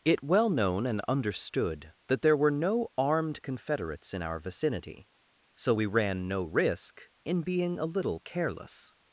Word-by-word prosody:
It 160 - +4
well 200 +10 +5
known 105 - +1
and 110 -4 -1
understood 100 - -1
that 130 +3 +1
there 155 -1 +7
were 150 +1 +5
no 190 +11 +1
armed 155 +3 +1
Confederates 130 - -4
in 95 - -4
our 80 0 -4
vicinity, 100 - -4 0.4
so 120 - +2
we 110 -1 +2
ran 100 -3 +1
no 95 -1 -1
risk 80 - +1 0.2
in 175 +2 0
being 180 0 -1
a - - -1
little 180 +4 -2
careless. 175 -4 -4
135 Hz, 160 wpm, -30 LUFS, 95-160 Hz, 0.4 s, there